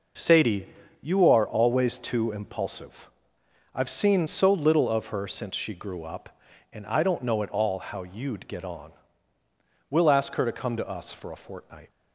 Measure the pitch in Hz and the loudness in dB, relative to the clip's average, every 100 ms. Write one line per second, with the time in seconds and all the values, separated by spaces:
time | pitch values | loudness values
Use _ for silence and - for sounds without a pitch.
0 | _ - - 165 135 101 90 - - _ | _ -6 4 6 6 0 -4 -18 -20 _
1 | 143 196 170 120 107 113 120 127 127 - | -4 4 6 6 4 2 2 4 0 -2
2 | - 120 113 104 104 - 98 - 67 - | -4 -2 -2 -4 -8 -6 -6 -8 -16 -20
3 | - _ _ _ _ _ _ - 131 - | -20 _ _ _ _ _ _ -6 -4 2
4 | 202 190 160 - 190 196 151 160 120 110 | 2 4 2 4 4 4 4 4 2 0
5 | - 101 101 - 101 - - 90 101 90 | -2 -6 -6 -8 -8 -8 -8 -8 -8 -8
6 | 80 87 - _ _ - _ 107 104 117 | -8 -10 -12 _ _ -20 _ -16 -2 0
7 | 180 160 123 110 104 101 110 92 - 101 | 0 0 0 0 0 0 0 -2 -6 -10
8 | 90 98 135 101 - 92 90 82 76 - | -10 -8 -6 -8 -8 -8 -8 -10 -14 -20
9 | _ _ _ _ _ _ _ _ _ 151 | _ _ _ _ _ _ _ _ _ 2
10 | 165 139 135 - 120 117 127 113 101 92 | 6 4 2 -2 -2 -2 -4 -4 -4 -8
11 | - - 92 80 - 92 _ 80 82 _ | -10 -12 -12 -12 -12 -14 _ -20 -20 _
12 | _ | _